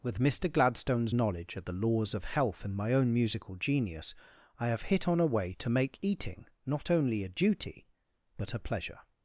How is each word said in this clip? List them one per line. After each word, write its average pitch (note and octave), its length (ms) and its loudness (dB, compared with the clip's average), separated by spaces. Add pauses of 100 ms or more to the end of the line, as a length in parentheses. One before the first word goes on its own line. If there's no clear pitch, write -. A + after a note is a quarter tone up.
With B2 160 -4
Mister C3+ 280 2
Gladstone's B2 640 2
knowledge G#2 460 0
of F#2 100 -8
the F2+ 80 -4
laws A2 420 0
of G#2 120 -4
health A#2+ 400 0
and G2 100 -4
my G#2+ 160 0
own B2+ 220 4
musical A2+ 420 0
genius, G2+ 580 -2 (460)
I A#2 80 -2
have A#2 240 0
hit F#3+ 160 2
on E3+ 120 2
a E3+ 60 6
way G2 280 0
to - 160 -4
make C3 320 0
eating - 480 -4 (160)
not C#3+ 240 -2
only B2+ 340 2
a F#2 60 -6
duty, - 580 0 (480)
but - 180 -4
a A2+ 60 -4
pleasure. - 460 -6 (180)